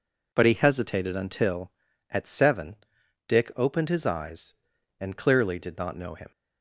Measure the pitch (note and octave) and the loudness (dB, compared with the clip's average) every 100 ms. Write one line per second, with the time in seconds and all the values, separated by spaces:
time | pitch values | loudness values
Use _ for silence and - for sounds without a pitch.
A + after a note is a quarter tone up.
0 | _ _ _ - A#2 A2 D3 C3+ A2 G2 | _ _ _ 4 4 6 4 2 -2 -2
1 | F#2 F#2 G2 - G#2+ F2 F#2 _ _ _ | -4 -6 -6 0 0 0 -10 _ _ _
2 | _ G2+ - - C#3 A2 D#2 - _ _ | _ -6 -4 2 4 2 -8 -14 _ _
3 | _ _ - A2+ - - A#2+ E3+ D#3+ E3+ | _ _ 2 2 2 -2 -2 0 -2 -2
4 | B2 E2 D2+ E2 - _ _ _ _ _ | -2 -4 -6 -8 -10 _ _ _ _ _
5 | F#2+ F#2+ - C3 G2+ F2 F2 E2 F2+ F2 | -10 -2 2 4 2 -4 -8 -8 -8 -8
6 | F2 D#2+ - _ _ _ | -12 -12 -18 _ _ _